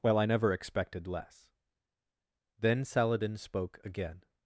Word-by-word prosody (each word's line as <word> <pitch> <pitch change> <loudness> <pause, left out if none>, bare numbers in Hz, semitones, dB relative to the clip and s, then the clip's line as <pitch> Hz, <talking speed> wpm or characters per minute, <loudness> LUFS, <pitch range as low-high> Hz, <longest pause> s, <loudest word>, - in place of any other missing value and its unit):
Well, 110 -2 +6
I 105 - +5
never 110 0 +4
expected 90 -1 -4
less." 90 -2 -9 1.1
Then 115 +4 +4
Saladin 115 -5 +2
spoke 95 -3 -5
again. 90 -3 -7
105 Hz, 120 wpm, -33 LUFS, 90-115 Hz, 1.1 s, Well